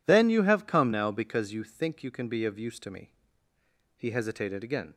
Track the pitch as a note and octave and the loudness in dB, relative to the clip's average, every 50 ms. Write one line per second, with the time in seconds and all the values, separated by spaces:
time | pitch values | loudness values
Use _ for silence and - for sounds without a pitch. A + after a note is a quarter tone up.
0 | _ - F#3 G#3+ A3+ A3+ A3+ A3+ G3 G3 G#3+ F#3+ - - - D#3+ C3+ A#2+ A2+ G#2+ | _ 8 6 8 8 6 4 4 4 4 2 2 2 2 2 2 4 4 2 0
1 | G#2+ G#2+ G2+ G#2+ A2+ - - A#2+ G#2+ G2+ G#2+ A2 G#2+ - - - D#3+ E3 D#3 - | 0 -2 -2 -4 -6 -2 -2 -4 -4 -2 -8 -10 -10 -12 -6 -4 -4 -4 -4 -8
2 | - B2+ A#2 - B2 A2+ A#2 A2+ A2 A2 G2 G#2 A2+ A#2 - - - G#2 F#2 F#2 | -12 -12 -8 -8 -8 -6 -4 -4 -4 -4 -4 -6 -10 -10 -10 -10 -14 -14 -14 -14
3 | - _ _ _ _ _ _ _ _ _ _ _ _ _ _ _ _ _ _ _ | -16 _ _ _ _ _ _ _ _ _ _ _ _ _ _ _ _ _ _ _
4 | - A#2+ A2 B2 A2 A2 A2 - A2 G2 G2 G2 A2 A#2 C#3+ C3 F2 D#2 - | -8 -4 -4 -4 -4 -4 -6 -6 -6 -6 -6 -8 -6 -6 -6 -6 -6 -8 -14